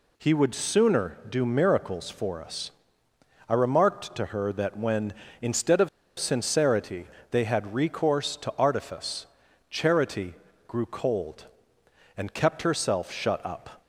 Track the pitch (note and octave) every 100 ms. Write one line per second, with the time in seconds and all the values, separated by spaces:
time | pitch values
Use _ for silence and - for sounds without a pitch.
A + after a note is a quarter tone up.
0 | _ _ D3+ D#3 C3+ - - - A3+ D3
1 | F2 - G#2+ B2 B2 B2+ F#3 C3+ - F2+
2 | - - G2+ E2+ D#2+ - - _ _ _
3 | _ _ _ _ - A#2 B2 C#3+ G3 G3
4 | - - G2+ G#2+ G2+ G2 G2 G#2 A2+ G#2+
5 | G#2+ - - - A#2+ A2+ - F3 F#3 _
6 | _ - - B2+ - D#3 C#3+ A2 - F2+
7 | E2+ - - A#2+ A2+ A#2 G2+ A2+ D#3+ -
8 | D#3+ C#3+ - - - - C#3 B2 - F2+
9 | - - - _ _ _ _ - D#3 E3+
10 | C3 - F#2 - _ _ - A#2+ A#2 -
11 | C3+ G#2+ D#2 - - _ _ _ _ _
12 | _ - G2 - D#3 - E3+ D3+ - F#2+
13 | F2 - A2+ F#2+ F#2+ E2+ - -